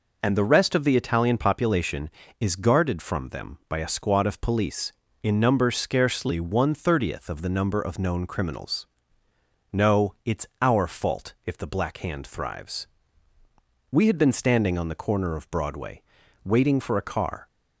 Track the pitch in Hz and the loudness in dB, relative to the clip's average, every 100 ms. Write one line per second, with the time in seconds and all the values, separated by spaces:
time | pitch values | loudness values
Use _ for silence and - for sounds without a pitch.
0 | _ _ 107 98 104 151 190 170 143 127 | _ _ 0 0 4 4 4 0 2 2
1 | - 117 120 120 101 - 117 92 - 71 | 2 0 2 2 0 0 0 0 0 -6
2 | 73 - - _ 107 90 117 139 160 87 | -8 -12 -20 _ -4 0 4 4 2 -4
3 | - 80 64 65 50 69 _ 80 80 - | -4 -4 -4 -10 -12 -16 _ -6 -4 -4
4 | - 98 101 - - 117 92 - - _ | 2 2 2 -2 -2 0 -2 -4 -10 _
5 | _ _ 107 104 113 131 123 - - 131 | _ _ 0 2 4 4 2 0 -2 2
6 | 127 - 127 85 85 107 143 151 - 165 | 2 0 -4 -4 -2 0 0 0 0 0
7 | 98 57 - 76 90 95 98 104 92 - | 0 -4 -8 -6 -2 0 0 -2 -4 -4
8 | 92 87 90 - 90 57 50 - - _ | -2 -2 -4 -4 -4 -6 -8 -10 -10 _
9 | _ _ _ _ _ _ _ 98 107 104 | _ _ _ _ _ _ _ 2 4 4
10 | 101 _ - 110 - _ 131 110 87 - | 2 _ -6 -4 -6 _ 2 2 0 -2
11 | 95 50 - _ - - 82 95 82 - | -4 -4 -10 _ -10 -8 -6 -4 -4 -6
12 | 90 73 69 - 65 50 50 - - _ | -8 -8 -10 -8 -8 -8 -12 -12 -12 _
13 | _ _ _ _ _ _ _ _ _ 143 | _ _ _ _ _ _ _ _ _ 4
14 | 220 170 147 - 127 120 101 87 82 78 | 4 4 2 4 2 2 2 0 -2 -4
15 | - 101 90 80 - 85 73 76 58 - | -2 0 0 -4 -4 -4 -4 -6 -12 -14
16 | _ _ _ _ 95 117 139 135 - 104 | _ _ _ _ 0 2 4 0 0 -4
17 | - 113 92 - - _ _ _ | -2 -4 -4 -6 -16 _ _ _